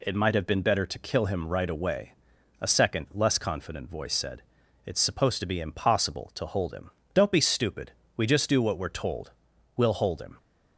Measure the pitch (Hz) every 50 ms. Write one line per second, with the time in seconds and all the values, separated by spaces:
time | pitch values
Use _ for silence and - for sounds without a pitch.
0 | - - 92 104 107 110 107 104 87 - 101 95 90 110 101 98 95 - - -
1 | - - - 127 107 95 98 90 80 80 87 92 90 87 82 76 87 90 76 64
2 | 52 - _ _ _ _ _ _ _ _ _ _ - 98 - - 123 101 - 92
3 | 71 - - 101 107 110 - - - 98 80 71 - - 78 73 65 65 82 78
4 | 69 69 - - - 67 64 60 _ _ _ _ _ _ _ _ _ 104 101 -
5 | - - - - 139 127 - - 101 90 95 87 80 78 - - - 123 110 101
6 | - - 71 - 52 - _ - 85 80 - 98 90 80 - 50 50 - _ _
7 | _ _ _ 185 202 202 - 160 - - - - 120 98 - - 71 - _ _
8 | _ _ _ - 113 110 143 143 - - 143 131 113 107 92 85 92 85 - -
9 | - 95 73 57 50 - _ _ _ _ _ _ _ _ _ - 120 113 101 -
10 | 110 95 82 - - 50 - - _ _ _ _ _ _ _